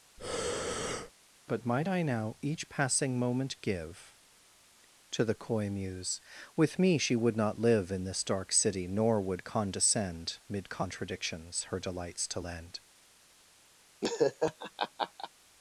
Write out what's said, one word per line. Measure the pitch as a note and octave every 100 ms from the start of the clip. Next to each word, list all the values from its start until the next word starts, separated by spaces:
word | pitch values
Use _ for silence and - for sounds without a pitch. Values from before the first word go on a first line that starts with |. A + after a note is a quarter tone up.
| _ - - - - - - - - - - - - - -
But | A2+
might | A#2 A#2+ E3+
I | F3+
now | D#3+ A#2 A2 -
each | C#3+ E3 -
passing | - C3+ - C#3 B2
moment | B2 B2 C3+ -
give | - F2+ D#2+ E2+ - - - - - - - - - - -
To | -
the | A2+
coy | G#2+ - A2+ G2+
muse, | G2+ F#2+ F#2 F#2 - - - - -
with | D3+ -
me | F#3 D#3
she | -
would | A#2+ A#2 A2
not | G#2+ -
live | A2+ A2+ F2+
In | F#2+
this | F#2 F#2
dark | - G2 F#2
city, | - A2+ F#2+
nor | F2+ G2 A2+ G#2+
would | F#2+ F2+
condescend | - A2+ G2+ F#2+ - A#2 F#2+ E2 E2 - -
'Mid | G2+ F2+
contradictions | - F#2 - F2+ F#2+ - F2 E2+ - -
her | F#2+
delights | F#2+ F2+ F2 - -
to | -
lend. | E2+ E2+ E2+ - - - - - _ - - - - - - _ - A#4 C#3 - D#3 - - - G#2 - - - - - - -